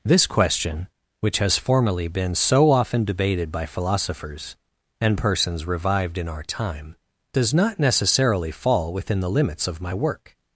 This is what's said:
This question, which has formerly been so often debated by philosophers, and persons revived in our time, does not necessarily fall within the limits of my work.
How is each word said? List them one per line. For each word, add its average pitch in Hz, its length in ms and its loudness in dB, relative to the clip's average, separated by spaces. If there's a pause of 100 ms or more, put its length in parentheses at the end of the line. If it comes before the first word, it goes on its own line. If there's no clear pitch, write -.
This 165 220 4
question, 87 600 0 (320)
which 107 180 0
has 98 220 0
formerly 107 480 2
been 90 260 -2
so 147 380 4
often 120 340 2
debated 95 460 -2
by 82 160 -4
philosophers, 90 880 -4 (440)
and 107 160 2
persons 87 520 -2
revived 90 500 -2
in 85 100 -4
our 80 160 -8
time, 80 540 -8 (380)
does 123 180 2
not 208 260 2
necessarily 110 720 2
fall 85 420 0
within 95 280 -2
the 92 80 -2
limits 101 380 0
of 82 140 -6
my 90 140 -6
work. 123 440 -6 (180)